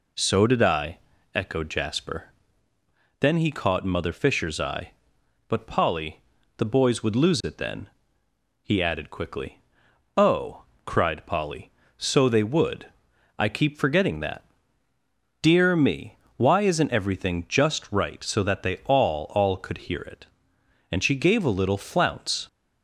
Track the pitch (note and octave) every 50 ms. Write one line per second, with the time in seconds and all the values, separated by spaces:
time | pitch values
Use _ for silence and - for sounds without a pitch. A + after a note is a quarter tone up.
0 | _ _ _ - - - G#2 G2 G#2 A#2 C3 A#2 A2 F#2 D#2+ D2+ D2 D#2 F2 _
1 | _ _ _ _ _ _ _ G2+ F#2 - - E2 D#2+ D#2 - - C#2+ D2 - -
2 | - D2+ - - - _ _ _ _ _ _ _ _ _ _ _ _ _ _ _
3 | _ _ _ _ - C#3 E3 E3 D#3+ D#3 C3+ - - G2+ F#2 F#2 - F#2+ F2 F2
4 | D#2+ F2 E2 - - C#3 - - - D#2+ D#2+ - D2+ C#2 C#2+ C#2+ - - _ _
5 | _ _ _ _ _ _ _ _ _ _ A2+ G#2+ - - - - F3+ C3 F2+ D#2+
6 | D#2+ D#2 - _ _ _ _ _ _ _ _ - A2+ G#2+ A#2+ C3+ C3 B2 A#2 -
7 | - A2 G2+ B2 D3+ F#3+ F3 A2 - D#2 - - B1 A1 G1+ G#1+ G2 - _ _
8 | _ _ _ _ _ _ _ _ _ _ _ _ _ - G#2+ F#2+ E2+ E2+ D#2+ D#2
9 | - - - - E2+ - - C#2 C2 - - _ _ _ _ _ _ _ _ _
10 | _ _ _ - G#3 F#3 A2 D2 - - - - - _ _ _ _ - - A#2
11 | F2+ E2 D#2+ D2+ - - F2 D#2+ D#2 D2+ C2 B1+ - _ _ _ _ _ _ _
12 | - - - D3 C3 B2+ A2+ A2 G#2+ G#2+ C#3 E3 C#3 - - - - - _ _
13 | _ _ _ _ _ _ _ - G#2+ G#2+ - - D3+ D3 D3 - - C#3 C#3 F#3
14 | G3+ D3+ E2 D#2 D2+ D2+ - - _ _ _ _ _ _ _ _ _ _ _ _
15 | _ _ _ _ _ _ _ _ - D#3 E3 F3+ F3+ F3+ F3+ E3 C#3+ A2+ D#2 C#2+
16 | - A2 - _ _ _ _ - A2+ C3+ E3+ G3+ G#3 G3+ F3 D#3 D#3 - B2 A2
17 | F#2 G2 F#2+ F#2 - F#2 F2 E2+ E2+ _ - C3 C#3 D#3 D3 - - - G#2 G2
18 | F2 D#2 - - - - - A2 F#2+ G2+ G2 - - F#2+ F#2 - - - C3+ C3+
19 | A#2 F2 D#2 D2+ D#2 - - G#2 G2+ G2 F#2 - - - F2 - - - E2+ C#2+
20 | - - - _ - _ _ _ _ _ _ _ _ _ _ _ _ _ - F#2
21 | - - C#3 C3 C#3 F3 A3 A#3+ F#3 C3 G2 F2+ F#2+ F#2 G2+ G2 - - - F3
22 | E3 G2+ C#2+ - - - - - - - _ _ _ _ _ _